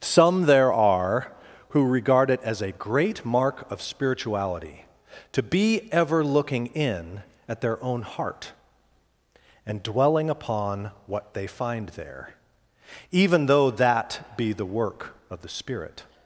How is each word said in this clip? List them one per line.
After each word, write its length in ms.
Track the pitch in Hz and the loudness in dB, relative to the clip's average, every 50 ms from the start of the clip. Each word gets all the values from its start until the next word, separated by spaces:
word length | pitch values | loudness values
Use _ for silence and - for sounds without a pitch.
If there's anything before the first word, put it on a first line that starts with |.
Some 440 | - - - 175 165 175 185 185 175 | -6 4 6 6 6 6 4 2 4
there 280 | 147 139 135 131 127 104 | 6 6 6 6 4 4
are 580 | 113 107 104 95 92 92 92 107 127 - - - - - - - - - _ | 4 6 4 4 4 2 0 -2 -2 -4 -6 -18 -20 -20 -20 -20 -20 -20 _
who 160 | - 147 139 | 0 2 2
regard 440 | 127 127 127 107 135 131 127 135 131 | 2 2 0 2 4 4 6 6 4
it 120 | 131 127 - | 2 0 -2
as 180 | 113 110 98 | -6 -4 -4
a 100 | 104 95 95 | -6 -8 -8
great 500 | - - 101 113 139 170 214 196 - - | -10 -6 -2 0 0 0 0 -4 -6 -6
mark 460 | 120 120 123 131 139 139 - - - | 0 0 2 0 0 -4 -6 -12 -12
of 100 | 104 - | -10 -10
spirituality 1040 | - - - _ 139 131 127 123 - 117 104 101 98 95 87 85 80 78 73 - - _ _ _ _ _ - - - _ | -10 -14 -8 _ -2 -2 -2 -2 -4 -4 -2 -2 -2 -4 -4 -6 -10 -14 -18 -20 -20 _ _ _ _ _ -20 -20 -20 _
to 120 | - 139 117 | -4 -4 -2
be 460 | 107 165 185 208 220 226 208 - - | 0 0 2 2 2 2 0 -2 -2
ever 320 | - 170 170 143 160 165 151 | 0 0 0 2 2 0 0
looking 440 | 143 139 147 143 - 135 120 120 | 2 2 0 0 0 -4 -4 -4
in 540 | 120 - 156 151 131 101 87 85 85 92 101 - - _ _ _ | -4 -4 -4 -2 -2 -4 -6 -8 -12 -14 -14 -16 -18 _ _ _
at 140 | - 113 - | -10 -6 -4
their 200 | - 117 113 - - | -2 -4 -4 -4 -4
own 180 | 127 123 120 | -6 -6 -6
heart, 500 | 110 - - - 147 98 - - - - - _ _ _ _ _ _ _ _ _ _ _ _ _ _ _ _ _ _ _ _ _ _ | -8 -10 -8 -8 -6 -8 -8 -10 -16 -18 -20 _ _ _ _ _ _ _ _ _ _ _ _ _ _ _ _ _ _ _ _ _ _
and 180 | 107 107 101 92 | -10 -10 -8 -8
dwelling 460 | 113 101 123 135 147 156 156 156 156 | -4 0 2 2 4 4 2 0 -2
upon 640 | 143 - - - 113 104 101 101 101 101 101 101 - - _ | -4 -6 -4 -6 -4 -2 -2 -4 -4 -6 -8 -12 -14 -16 _
what 280 | - 98 104 - - _ | -8 -8 -8 -8 -8 _
they 140 | 104 98 | -10 -10
find 420 | 92 - - 127 120 120 113 104 82 | -10 -8 -8 -6 -6 -6 -6 -8 -10
there, 460 | - - 80 71 65 67 - - - _ _ _ _ _ _ _ _ _ _ - - - - _ | -12 -14 -14 -14 -14 -16 -18 -18 -20 _ _ _ _ _ _ _ _ _ _ -20 -20 -20 -14 _
even 340 | - 180 196 190 175 165 143 | 2 2 4 6 4 4 4
though 260 | 131 143 147 139 131 | 4 4 6 4 2
that 640 | 113 104 127 123 120 113 113 - - - - - - | 4 4 4 4 4 2 -2 -4 -10 -12 -12 -12 -6
be 160 | - 117 110 104 | -2 -2 -2 -2
the 120 | 92 101 | -4 -6
work 500 | 92 98 113 113 98 - - - - - _ _ _ | -4 -2 -2 -2 -4 -4 -10 -16 -16 -16 _ _ _
of 120 | 92 85 | -16 -14
the 80 | - 85 | -14 -14
Spirit. 540 | - - - - 127 101 80 80 _ - - _ _ _ _ | -14 -12 -10 -8 -8 -8 -8 -12 _ -20 -20 _ _ _ _